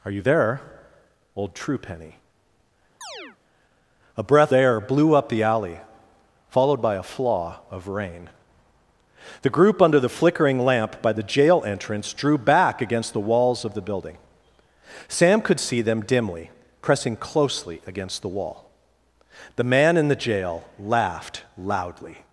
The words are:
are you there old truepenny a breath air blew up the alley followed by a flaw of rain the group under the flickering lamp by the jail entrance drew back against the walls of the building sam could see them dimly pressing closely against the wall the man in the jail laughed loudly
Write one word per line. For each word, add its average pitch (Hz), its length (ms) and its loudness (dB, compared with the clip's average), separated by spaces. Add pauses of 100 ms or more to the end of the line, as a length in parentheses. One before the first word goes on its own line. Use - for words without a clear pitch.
are 101 80 -8
you 101 100 -6
there 131 400 2 (720)
old 98 180 -6
truepenny 85 640 -10 (2000)
a 110 60 -8
breath 147 320 4
air 127 280 4
blew 147 320 2
up 139 160 2
the 110 140 0
alley 107 340 -2 (720)
followed 135 300 2
by 110 140 0
a 92 100 -6
flaw 98 560 -4 (120)
of 92 160 -12
rain 90 420 -10 (1120)
the 135 80 2
group 180 320 4
under 151 180 6
the 123 100 0
flickering 156 500 2
lamp 123 420 0
by 113 100 2
the 104 120 -4
jail 151 420 4
entrance 104 480 -6
drew 147 240 0
back 143 420 2
against 117 320 -4
the 110 80 -2
walls 117 440 0
of 110 100 -8
the 104 80 -8
building 90 360 -8 (920)
sam 196 340 4
could 170 180 0
see 120 220 -2
them 113 200 0
dimly 98 500 -2 (280)
pressing 131 360 0
closely 123 720 -4
against 95 340 -10
the 104 60 -8
wall 92 420 -8 (840)
the 120 80 -2
man 143 340 4
in 147 120 2
the 127 120 0
jail 92 420 -2 (140)
laughed 101 640 -4 (160)
loudly 92 600 -8 (140)